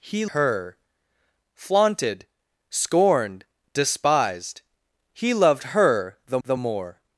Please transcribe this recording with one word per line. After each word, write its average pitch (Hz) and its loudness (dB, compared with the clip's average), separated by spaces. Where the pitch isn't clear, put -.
He 214 -6
her. 110 -2
Flaunted, 190 0
scorned, 139 0
despised, 135 -2
he 240 -2
loved 156 2
her 117 2
the 131 -4
the 131 -2
more. 107 -6